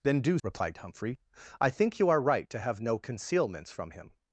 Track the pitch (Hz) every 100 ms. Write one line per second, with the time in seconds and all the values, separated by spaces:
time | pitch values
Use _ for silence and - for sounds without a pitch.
0 | 139 143 131 175 98 - 87 - 92 -
1 | 110 131 _ - - - 131 - 220 -
2 | 185 156 135 120 - 113 113 104 117 110
3 | - 117 - 180 123 85 - - 82 92
4 | - _ _